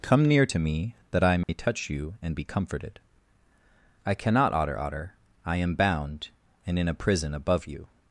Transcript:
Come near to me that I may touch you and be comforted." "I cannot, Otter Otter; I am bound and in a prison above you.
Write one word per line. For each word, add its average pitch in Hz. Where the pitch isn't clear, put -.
Come 143
near 143
to -
me 80
that 92
I 90
may 87
touch -
you 76
and 82
be 76
comforted." -
"I 101
cannot, 113
Otter 76
Otter; 73
I 85
am 87
bound 76
and 90
in 87
a 85
prison 78
above 80
you. 71